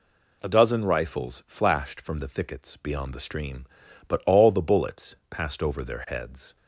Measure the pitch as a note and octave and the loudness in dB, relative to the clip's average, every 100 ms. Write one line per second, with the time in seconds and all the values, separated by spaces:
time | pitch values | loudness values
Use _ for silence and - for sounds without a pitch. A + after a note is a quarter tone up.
0 | _ _ _ _ G2 G#2+ A2+ A#2 G2+ D#2+ | _ _ _ _ 2 6 6 4 0 0
1 | D#2 - B1 - _ - G#2 D2+ C#2 - | 0 -6 -8 -10 _ 0 2 2 -2 -12
2 | - D#2 C2+ - E2+ B1+ - - D2 C#2+ | -8 -8 -6 -8 -8 -10 -14 -10 -6 -6
3 | C2+ B1 - D#2 C#2+ B1+ B1+ _ - - | -6 -8 -8 -8 -8 -12 -16 _ -20 -20
4 | _ - - G2 A2+ G2 D#2+ G2+ B1+ - | _ -2 6 8 8 6 2 2 2 -8
5 | - - _ - D#2 - D#2 C#2+ B1 A#1+ | -14 -14 _ -8 -6 -4 -4 -4 -8 -10
6 | - B1 A#1+ C2+ - _ | -8 -10 -10 -14 -16 _